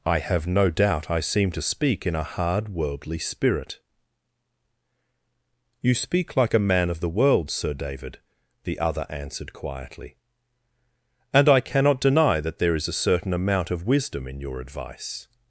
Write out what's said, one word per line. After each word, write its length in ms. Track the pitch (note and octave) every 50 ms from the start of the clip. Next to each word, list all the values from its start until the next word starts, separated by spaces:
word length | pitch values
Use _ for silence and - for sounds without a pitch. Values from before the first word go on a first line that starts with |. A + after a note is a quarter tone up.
| _
I 120 | F2 E2+
have 300 | D#2 C#2+ - F#2 E2+ D#2
no 240 | F2+ F2+ G2 G2+ F#2
doubt 400 | D#2 - G2+ G#2 E2+ D2+ - -
I 80 | E2+ E2
seem 320 | - - - G#2 G2+ F#2+
to 100 | E2+ E2
speak 460 | - - - _ D3+ C#3+ G#2 - -
in 80 | F#2 D#2+
a 80 | D#2 D#2
hard 460 | - - - F2 E2+ F2+ G2+ A2 G#2
worldly 500 | F#2+ E2 D#2 C#2+ C#2+ C#2+ - D2+ E2 D#2+
spirit." 600 | - - - _ - C3 F#2+ D2 C2 - - - _ _ _ _ _ _ _ _ _ _ _ _ _ _ _ _ _ _ _ _ _ _ _ _ _ _ _ _ _ _ _ _ _ _ _ _ _ _ _ _
"You 140 | - B2+ B2
speak 420 | - - - - F3+ F3 - -
like 200 | C3+ B2 A2 -
a 120 | A2 G2+
man 220 | G2 F#2+ F2+ F2 F2
of 120 | E2+ D#2+
the 140 | E2+ E2+ E2
world, 360 | G2+ C3 C#3+ C3 F#2+ D#2 C#2+
Sir 240 | - - - D#2 D2
David," 440 | C#2 C#2+ C#2 C#2 C2 C2+ B1+ - - _ _ _ _ _ _ _ _ _
the 160 | F2 E2+ -
other 260 | E2 E2 D2+ D#2 C#2+ -
answered 440 | D#2 C#2+ C#2+ C#2 - - D2 C#2+ -
quietly; 640 | - - D2 C2+ C2+ C2 - - - C2+ - _ _ _ _ _ _ _ _ _ _ _ _ _ _ _ _ _ _ _ _ _ _ _ _
"and 160 | - C#3 C#3+
I 140 | D3 C#3 C3
cannot 400 | - - - C#3 C#3 C#3+ C#3 C3
deny 400 | - C#3 C#3 D#3 D#3+ B2+ E2+ D#2
that 160 | D2+ D#2+ -
there 160 | _ F#2 E2+ E2
is 140 | D#2 D2+
a 120 | - E2 -
certain 320 | - G#2 F#2 E2+ - F#2+
amount 380 | F2+ F2 F#2 G2+ G2 F#2 E2+ -
of 160 | F2+ E2+ F2
wisdom 420 | G#2+ C3+ C#3+ C3 - - C#2 C2
in 140 | C2 C2+ C#2
your 180 | C#2 C2+ C2 B1+
advice. 680 | C2 C2 C#2+ C#2+ B1+ - - - - - - - - _ _ _ _ _